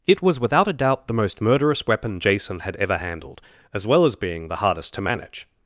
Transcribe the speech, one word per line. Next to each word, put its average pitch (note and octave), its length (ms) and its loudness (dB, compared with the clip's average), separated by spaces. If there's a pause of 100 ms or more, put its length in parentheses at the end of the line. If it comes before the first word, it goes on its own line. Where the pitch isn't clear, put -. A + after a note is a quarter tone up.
It F#3+ 160 4
was E3+ 160 4
without C#3+ 280 4
a G3 60 -4
doubt C3+ 340 0
the A#2 60 -4
most G#2+ 280 0
murderous C#3 440 2
weapon G#2+ 340 -2
Jason G2 420 -6
had F#2+ 160 -10
ever F#2+ 200 0
handled, E2 420 -10 (320)
as G2+ 140 -6
well D3 180 4
as C3+ 120 2
being E2 320 -6
the E2 80 -6
hardest F2 400 -2
to G2 60 -6
manage. - 460 -6 (180)